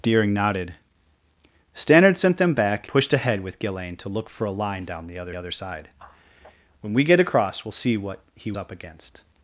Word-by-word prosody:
Deering 110 Hz, -3 st, +2 dB
nodded. 100 Hz, -3 st, -2 dB, 1.0 s
"Stannard 175 Hz, +5 st, +7 dB
sent 185 Hz, -2 st, +3 dB
them 180 Hz, -3 st, +3 dB
back 105 Hz, -6 st, -1 dB
pushed 140 Hz, 0 st, +1 dB
ahead 125 Hz, -8 st, +1 dB
with 95 Hz, -1 st, -12 dB
Gillane 95 Hz, -4 st, -7 dB
to -, -, -13 dB
look 110 Hz, +3 st, -7 dB
for 110 Hz, -, -6 dB
a 100 Hz, -, -4 dB
line 100 Hz, -2 st, -6 dB
down 85 Hz, -1 st, -11 dB
the 85 Hz, +1 st, -14 dB
other 90 Hz, 0 st, -11 dB
other 90 Hz, -1 st, -9 dB
side. 90 Hz, +1 st, -8 dB, 0.9 s
When 105 Hz, 0 st, -8 dB
we 135 Hz, +3 st, +4 dB
get 175 Hz, +3 st, +6 dB
across 180 Hz, -, +1 dB
we'll 110 Hz, -, -9 dB
see 120 Hz, +2 st, -1 dB
what 100 Hz, -2 st, -9 dB, 0.2 s
he -, -, -9 dB
up -, -, -10 dB
against." -, -, -15 dB
105 Hz, 190 wpm, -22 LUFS, 95-135 Hz, 1.0 s, Stannard